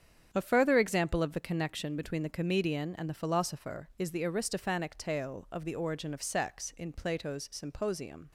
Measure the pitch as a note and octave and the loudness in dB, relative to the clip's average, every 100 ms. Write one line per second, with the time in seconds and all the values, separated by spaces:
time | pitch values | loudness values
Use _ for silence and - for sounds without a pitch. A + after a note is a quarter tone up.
0 | - - - F#3+ - A#3+ C4+ C4 G#3+ F#3 | -20 -20 -4 -4 4 6 8 6 6 4
1 | E3+ E3+ D#3+ D#3+ - E3 D#3 - D3 D3 | 4 2 2 0 -2 0 0 -2 -4 -4
2 | - E3 D#3 - E3+ F#3 E3+ D3 D#3 F3+ | -2 -2 -2 0 2 4 4 0 -2 -4
3 | D#3+ D#3 D#3+ E3+ F3 D3 - - F3+ - | -6 -4 2 2 2 -4 -8 -10 -12 -4
4 | F3+ E3+ E3+ F#3 - F#3+ - F3+ D#3 - | -2 0 0 0 -2 -2 0 0 -2 -4
5 | - D3+ C3 C3 - E3+ D#3+ D3+ E3 D#3 | -2 -2 -2 -8 -8 -6 -4 -2 -2 -2
6 | D#3 C#3+ - F3+ C3 - - - E3+ - | -4 -4 -2 0 0 -4 -10 -6 -8 -4
7 | F3 E3 D3+ C#3+ - - D3 - G#3 D#3+ | -2 -2 -2 -6 -6 -8 -10 -2 -2 -2
8 | A2+ D#2 D#3 | -6 -12 -16